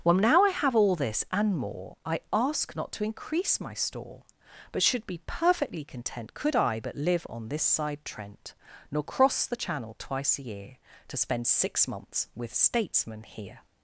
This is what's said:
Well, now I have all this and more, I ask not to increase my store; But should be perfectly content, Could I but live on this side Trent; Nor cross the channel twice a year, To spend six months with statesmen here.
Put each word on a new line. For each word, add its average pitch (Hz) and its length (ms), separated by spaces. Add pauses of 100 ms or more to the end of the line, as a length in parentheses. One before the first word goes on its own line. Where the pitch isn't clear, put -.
Well, 170 120
now 240 280
I 403 60
have 277 260
all 208 200
this 131 360
and 202 240
more, 101 500
I 160 160 (120)
ask 262 420
not 156 180
to - 100
increase - 560
my 110 160
store; - 480 (480)
But 185 100
should - 240
be 175 220
perfectly - 560
content, - 500
Could 285 220
I 123 240
but 113 160
live 170 340
on 113 200
this 143 140
side 147 420
Trent; - 500 (360)
Nor 147 140
cross - 440
the 240 100
channel 123 420
twice - 400
a 143 40
year, 101 380 (300)
To 147 100
spend 120 300
six - 400
months 104 480
with 120 180
statesmen 117 680
here. 107 380 (240)